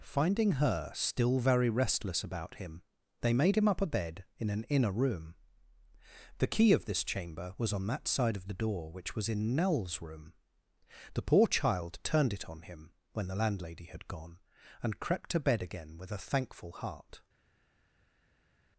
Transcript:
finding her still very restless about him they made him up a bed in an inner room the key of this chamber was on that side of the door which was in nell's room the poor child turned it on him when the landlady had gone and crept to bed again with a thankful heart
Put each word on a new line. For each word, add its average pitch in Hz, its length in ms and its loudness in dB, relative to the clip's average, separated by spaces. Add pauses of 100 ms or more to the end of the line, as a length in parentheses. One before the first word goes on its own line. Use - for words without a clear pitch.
finding 190 520 2
her 104 420 2
still 123 440 2
very 123 300 4
restless 110 540 0
about 87 320 -6
him 82 260 -10 (400)
they 117 120 2
made 147 220 4
him 214 120 4
up 202 140 2
a 196 40 4
bed 90 400 -4 (140)
in 107 100 0
an 104 160 -2
inner 131 260 2
room 95 440 -2 (1040)
the 135 80 4
key 220 260 6
of 123 120 4
this - 180 -2
chamber 90 540 -6
was 107 160 0
on 98 120 0
that - 220 -2
side 113 300 0
of 90 100 -8
the 95 60 -6
door 95 360 -2
which 90 240 -10
was 107 140 -2
in 110 260 0
nell's 143 460 0
room 80 360 -12 (760)
the - 80 -2
poor 202 260 6
child 90 560 -2
turned 139 280 4
it - 160 -6
on 80 140 -12
him 78 320 -14 (200)
when 101 120 -2
the 90 80 -4
landlady 90 520 -2
had - 200 -12
gone 85 320 -10 (460)
and 110 160 -2
crept - 300 -4
to 165 100 0
bed 120 240 2
again 80 340 -10
with 90 140 -10
a 101 120 -6
thankful - 500 -4
heart - 500 -8 (1500)